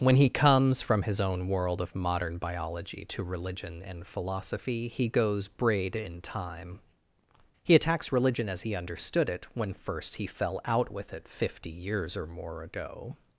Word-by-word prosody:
When 130 0 +7
he 135 0 +8
comes 135 -2 +6
from 105 -4 +2
his 105 -1 +1
own 90 -1 -1
world 90 -2 0
of 90 -1 -5
modern 90 -2 -1
biology 85 -1 -6
to - - -5
religion 90 -1 -7
and 90 -1 -11
philosophy 95 +6 -2
he 120 +1 -1
goes 105 -3 +1
braid 100 -3 0
in 90 -6 -6
time. 90 -1 -7 0.8
He 170 - +7
attacks 165 +1 +5
religion 125 -3 +2
as 95 -2 +1
he 110 -2 -3
understood 85 -2 0
it 90 - -5
when 105 -6 -3
first - - -3
he - - -4
fell - - -4
out - - +1
with - - -9
it - - -11
fifty - - -4
years 90 +1 -4
or - - -4
more 80 0 -10
ago. 80 - -9
95 Hz, 170 wpm, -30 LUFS, 90-115 Hz, 0.8 s, he